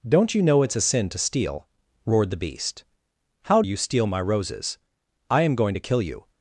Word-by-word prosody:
"Don't 190 - +4
you 215 - +2
know 145 -5 +5
it's 120 -5 -2
a 115 - -1
sin 110 -2 +2
to - - -10
steal?" - - -2 0.4
roared 110 -4 +2
the 95 - -5
Beast. - - -6 0.6
"How - - +5
you 100 -1 -2
steal 115 +2 0
my 95 -2 -2
roses? 100 0 -3 0.5
I 155 +5 +4
am 155 -5 +2
going 105 -5 0
to 95 - -5
kill 125 -2 -1
you." 85 - -9
110 Hz, 205 wpm, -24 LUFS, 100-135 Hz, 0.6 s, know